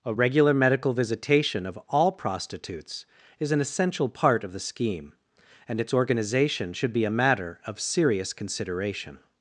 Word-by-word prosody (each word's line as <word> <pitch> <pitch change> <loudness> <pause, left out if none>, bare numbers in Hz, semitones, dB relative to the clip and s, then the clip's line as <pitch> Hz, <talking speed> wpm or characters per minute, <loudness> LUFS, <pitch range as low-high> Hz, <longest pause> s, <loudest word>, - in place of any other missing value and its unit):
A 115 -3 -4
regular 140 +6 +5
medical 135 0 +3
visitation 125 -2 +1
of 95 - -10
all 160 +7 +4
prostitutes 95 - -8 0.4
is 150 0 -2
an 155 - +3
essential 145 +3 0
part 115 -1 +2
of 95 -3 -10
the 95 - -9
scheme, 90 -7 -5 0.5
and 115 -1 -4
its 115 - -5
organization 125 -4 +1
should 125 +3 -2
be 115 -1 +1
a 105 - -2
matter 115 -8 +1
of 110 -1 -9
serious 100 - +1
consideration. 95 -5 -6
120 Hz, 155 wpm, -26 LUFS, 100-140 Hz, 0.5 s, regular